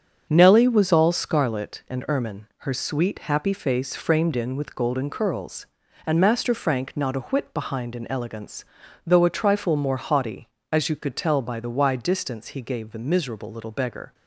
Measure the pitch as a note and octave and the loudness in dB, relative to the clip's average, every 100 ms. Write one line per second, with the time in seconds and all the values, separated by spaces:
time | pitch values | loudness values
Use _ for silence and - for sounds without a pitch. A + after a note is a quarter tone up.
0 | _ _ _ D#3 F#3 A3 B3 A3+ F#3+ D#3+ | _ _ _ 8 10 10 6 4 4 4
1 | D#3+ E3+ - D#3 B2+ A2 G#2 - _ B2+ | 4 2 0 0 2 -2 -6 -12 _ -6
2 | B2 C#3+ A#2 G2+ G#2+ _ - B2+ - D3 | -2 -2 -2 -6 -14 _ -6 -4 -4 0
3 | F#3 - - D3 G3 G3 C#3 B2+ C3+ - | -2 -2 -2 -2 0 -2 0 0 -2 -6
4 | - D#3 E3+ B2 A#2 C3+ D3+ - A#2+ B2+ | 0 2 2 0 -4 -6 -8 -4 -2 -2
5 | C#3 - G#3+ A#2 D#2+ - - _ _ _ | -4 -2 -2 -2 -8 -12 -16 _ _ _
6 | - E3 F#3+ A#3+ - A#3 - C3 C3+ - | -2 2 4 2 -2 -2 -2 -2 -4 -4
7 | C3+ C3 - C#4 - A#2 - C3+ A#2+ A#2 | -2 -4 -2 -4 -2 -8 -4 -6 -6 -8
8 | A#2 C3 A#2+ G#2+ G#2 - - _ - - | -6 -6 -6 -10 -10 -14 -16 _ -20 -16
9 | - F3 F3 - G#3 G3+ - D3+ C#3 C3 | 2 4 4 2 0 2 0 0 0 -2
10 | - C#3+ A#2+ G#2+ - _ _ D#3+ - D3+ | 0 0 0 -8 -16 _ _ -2 -2 -4
11 | C#3+ - E3+ D3 A#2+ A#2 A#2+ A#2+ C#3 C3 | -4 -4 0 0 -2 -6 -4 0 0 0
12 | E3+ F#3+ - A2+ - C3+ A#2 B2 A2 A2 | -2 -2 -4 -10 -10 -12 -6 -6 -6 -8
13 | B2 F3+ C3 G#2+ - A2+ A2 A2 B2+ - | -2 -2 -2 -8 -10 -10 -8 -6 -6 -6
14 | - _ | -16 _